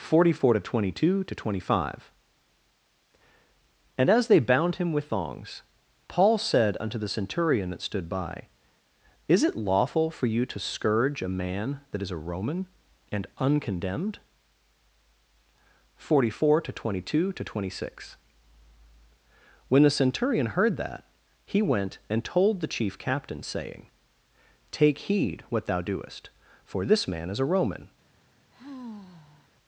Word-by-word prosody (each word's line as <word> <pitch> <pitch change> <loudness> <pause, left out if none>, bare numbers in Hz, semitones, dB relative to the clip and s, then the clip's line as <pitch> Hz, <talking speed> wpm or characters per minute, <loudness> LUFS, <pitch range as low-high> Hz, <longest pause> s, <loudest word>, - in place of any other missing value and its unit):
Forty 170 +2 +5
four 130 -6 +4
to - - +3
twenty 105 0 -3
two 190 +4 +3
to - - -8
twenty 100 -4 -1
five - - -8 1.9
And 130 - +4
as 230 +3 +5
they 220 - +8
bound 150 +7 +3
him 175 -2 -1
with 150 -1 -1
thongs, 95 - -6 0.5
Paul 210 +5 +4
said 110 - +2
unto 110 +1 -4
the 105 -2 -4
centurion 110 - 0
that 90 - -8
stood 90 -5 -4
by, 95 -3 -6 0.8
Is - - +5
it - - +2
lawful 110 - +1
for 160 - -5
you 120 +2 +1
to - - -8
scourge 115 +8 0
a 95 - -4
man 95 +9 -4
that 100 - -5
is 100 - -4
a 90 - -5
Roman, 95 - -5 0.4
and 100 -1 -4
uncondemned? 135 - -1 1.8
Forty 130 -9 +2
four 155 +3 +3
to - - -8
twenty 95 -5 -5
two 175 +6 +2
to - - -8
twenty 95 -3 -6
six - - -15 1.5
When 135 +3 +7
the 145 - +8
centurion 140 - +1
heard 190 - +2
that, - - -8 0.3
he 200 - +1
went 100 - 0
and 110 +2 -1
told 190 +2 +2
the 155 - -4
chief 105 -4 -2
captain, 130 - -4
saying, - - -8 0.8
Take 150 -1 +4
heed 200 +5 -1
what - - -2
thou - - -1
doest: - - -7 0.3
for - - -4
this 215 0 +4
man 85 -1 -5
is 100 +7 -4
a - - +3
Roman. 185 +6 -1
130 Hz, 140 wpm, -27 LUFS, 100-165 Hz, 1.9 s, they